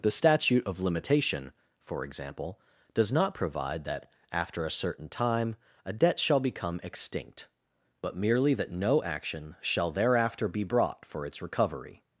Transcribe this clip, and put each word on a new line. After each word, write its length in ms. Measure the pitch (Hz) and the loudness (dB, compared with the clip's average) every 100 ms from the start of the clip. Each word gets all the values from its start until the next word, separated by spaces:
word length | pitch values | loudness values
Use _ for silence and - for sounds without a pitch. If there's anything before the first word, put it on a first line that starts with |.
The 100 | 107 | 2
statute 540 | - 160 156 - 123 | 6 6 6 4 2
of 140 | - 87 | 2 -2
limitation, 720 | 92 85 - 147 - 71 65 _ _ _ | 0 0 2 2 2 -4 -6 _ _ _
for 240 | - 76 | -8 -8
example, 560 | 71 - 71 71 78 104 _ _ _ | -6 -8 -10 -8 -8 -8 _ _ _
does 160 | - 104 | 0 2
not 240 | 139 196 | 2 0
provide 480 | - 85 71 67 80 | 0 -2 -2 -2 -4
that 260 | 73 69 - _ _ | -4 -6 -8 _ _
after 340 | 87 85 - | -4 -2 -4
a 60 | 80 | -4
certain 380 | - 90 - 78 | -2 -2 -4 -10
time 460 | - 120 113 113 110 _ _ | 0 2 2 0 -6 _ _
a 80 | 98 | -10
debt 260 | 107 170 - | 2 2 2
shall 200 | - 139 | 2 2
become 400 | 131 - 87 87 | 2 -2 -4 -4
extinct, 640 | 90 - - 82 - - - _ _ _ _ _ | -6 -6 -6 -6 -8 -16 -18 _ _ _ _ _
but 140 | 87 | -6
merely 400 | 87 104 120 143 | 0 2 4 4
that 160 | 110 92 | 2 -2
no 320 | 87 101 147 | -2 2 2
action 520 | 87 76 - 80 76 - | 2 -4 -6 -8 -10 -8
shall 300 | - - 87 | -4 0 0
thereafter 560 | 82 117 123 117 - 104 | 2 4 4 2 0 -2
be 160 | 104 | -2
brought 420 | 98 120 92 - | 0 2 2 -2
for 200 | - 78 | -10 -8
its 160 | 73 - | -8 -8
recovery. 600 | 85 - 104 69 - - _ _ | -6 0 0 0 -12 -18 _ _